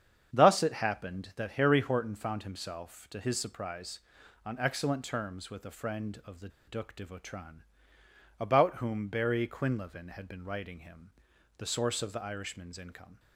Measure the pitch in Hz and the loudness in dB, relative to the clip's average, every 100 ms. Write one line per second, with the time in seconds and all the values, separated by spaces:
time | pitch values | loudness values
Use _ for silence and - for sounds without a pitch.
0 | _ _ _ 120 175 190 160 - 110 101 | _ _ _ 10 10 10 0 2 -2 -2
1 | 92 92 92 - 107 - 143 143 - 123 | -6 -8 -8 -6 -4 4 6 6 6 0
2 | 113 104 113 107 101 92 - 85 85 - | 0 -6 -4 -4 -6 -8 -8 -10 -12 -16
3 | - 107 127 117 101 - 95 87 90 - | -12 -4 -2 -2 -4 -6 -8 -6 -10 -12
4 | _ - - - 107 123 127 - 147 135 | _ -20 -20 -12 -10 0 0 2 0 0
5 | 123 120 104 92 - 104 98 - 113 107 | -2 -4 -4 -8 -10 -10 -12 -6 -4 -2
6 | 107 101 - 87 95 _ - 113 107 - | -4 -6 -12 -14 -14 _ -10 -8 -8 -12
7 | 92 90 - 101 82 80 - _ _ - | -12 -12 -10 -12 -12 -18 -20 _ _ -20
8 | - - - _ 107 131 139 - 117 107 | -20 -20 -20 _ 6 8 6 4 -2 -2
9 | 101 113 117 117 117 - 131 120 90 87 | -2 0 2 2 0 0 0 0 -4 -10
10 | 87 101 92 95 92 101 92 87 80 85 | -12 -12 -10 -10 -6 -6 -8 -14 -16 -18
11 | 90 - _ _ _ - 104 - 120 - | -20 -20 _ _ _ -12 -4 2 2 0
12 | 107 107 101 101 98 - 87 87 90 - | -4 -4 -6 -6 -8 -10 -12 -12 -14 -16
13 | 87 95 _ | -18 -20 _